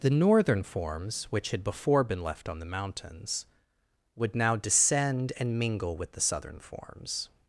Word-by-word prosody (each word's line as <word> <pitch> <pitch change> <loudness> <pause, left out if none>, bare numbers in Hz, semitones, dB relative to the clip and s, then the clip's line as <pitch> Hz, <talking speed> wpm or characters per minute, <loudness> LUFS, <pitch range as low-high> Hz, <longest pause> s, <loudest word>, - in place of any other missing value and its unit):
The 135 - +4
northern 160 - +5
forms 85 +6 -6
which 105 -1 -4
had - - -3
before 135 +7 +2
been 95 -6 -5
left 80 -1 -8
on 80 - -8
the 85 - -11
mountains 95 +2 -6 0.7
would 115 -2 -3
now 115 -1 +3
descend 130 +5 +4
and 120 -3 -2
mingle 100 -8 -2
with - - -9
the - - -10
southern - - 0
forms. - - -8
115 Hz, 160 wpm, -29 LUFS, 95-135 Hz, 0.7 s, northern